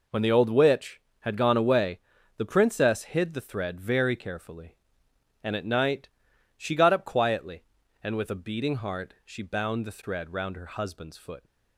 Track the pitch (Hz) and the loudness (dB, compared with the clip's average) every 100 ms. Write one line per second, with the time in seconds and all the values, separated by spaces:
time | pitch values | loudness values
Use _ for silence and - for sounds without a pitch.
0 | _ 110 110 117 113 117 151 127 - - | _ 0 4 4 6 6 6 4 -2 -20
1 | _ _ 117 107 120 117 117 127 95 85 | _ _ -6 0 2 4 4 4 2 -4
2 | _ _ _ - 113 185 226 - 127 107 | _ _ _ -8 0 2 2 4 2 2
3 | - 160 175 147 - 104 90 90 95 127 | -2 -2 -2 -6 -8 -6 -6 -6 -2 0
4 | 127 120 104 87 - 82 82 _ _ _ | 2 -2 -6 -10 -12 -18 -18 _ _ _
5 | _ _ _ _ 110 104 92 120 135 139 | _ _ _ _ -6 -6 -2 0 0 -4
6 | - _ _ _ _ _ - 156 165 185 | -10 _ _ _ _ _ -6 2 4 4
7 | - 127 117 104 73 82 _ _ _ _ | 0 0 2 0 -6 -16 _ _ _ _
8 | 107 110 104 95 87 110 143 135 107 92 | -6 -4 -4 -8 -6 -4 -4 -4 -4 -6
9 | 90 _ _ - 98 107 107 117 107 - | -10 _ _ -12 -6 -4 -2 -2 -6 -10
10 | - 92 82 92 95 90 87 - 104 85 | -6 -6 -4 -6 -6 -8 -12 -8 -8 -8
11 | 80 - - 80 _ _ _ | -16 -16 -16 -16 _ _ _